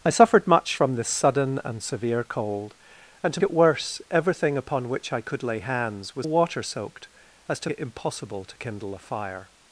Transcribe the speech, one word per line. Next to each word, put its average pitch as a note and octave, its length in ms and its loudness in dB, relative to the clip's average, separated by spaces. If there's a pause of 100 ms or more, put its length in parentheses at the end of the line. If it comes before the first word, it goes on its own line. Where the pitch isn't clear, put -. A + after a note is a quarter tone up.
I E3 60 4
suffered A3 380 8
much - 280 4
from C3 220 2
this A#2 140 -4
sudden C3+ 560 2
and A2+ 180 -8
severe A#2 400 -2
cold; G#2 520 -6 (480)
and E3+ 120 0
to - 80 -6
it - 100 2
worse, E3 480 4 (120)
everything D#3+ 440 2
upon B2+ 320 -2
which - 240 -4
I A#2+ 100 -4
could C3 200 -8
lay A#2 160 -2
hands G#2+ 580 -4
was C#3 120 -6
water D#3+ 400 0
soaked - 460 -10 (420)
as D3 120 -4
to E3+ 100 -6
it - 80 -6
impossible A2 640 -8
to - 120 -20
kindle G#2 380 -8
a F#2 40 -14
fire. G2 500 -8 (220)